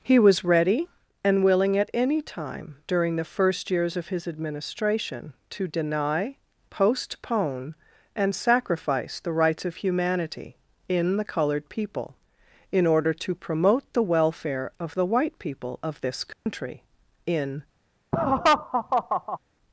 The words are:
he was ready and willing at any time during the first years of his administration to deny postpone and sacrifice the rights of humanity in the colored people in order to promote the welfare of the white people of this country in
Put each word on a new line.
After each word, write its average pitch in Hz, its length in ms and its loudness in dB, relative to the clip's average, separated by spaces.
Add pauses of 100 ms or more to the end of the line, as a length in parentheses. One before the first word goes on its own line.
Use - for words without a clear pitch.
he 262 140 6
was 202 260 8
ready 175 460 2 (340)
and 196 200 4
willing 190 340 4
at 208 160 -2
any 277 280 0
time 156 560 -12 (100)
during 170 300 0
the 160 60 -2
first - 460 0
years 175 260 0
of 175 120 -6
his 180 200 -6
administration 156 1040 -6 (180)
to 190 160 -6
deny 151 680 -2 (340)
postpone 180 1040 -2 (400)
and 196 200 0
sacrifice 165 840 0
the 175 120 -4
rights 160 320 2
of 175 140 -6
humanity 180 800 -4 (320)
in 180 280 0
the 208 80 -2
colored 147 440 -2
people - 480 -6 (540)
in 180 160 4
order 160 260 4
to 175 220 -6
promote 185 480 2 (100)
the 233 100 2
welfare 160 760 0
of 165 160 -8
the 180 100 2
white 240 320 0
people 127 460 -8
of 156 180 -6
this - 220 -4
country - 600 -10 (420)
in 147 380 -2 (2000)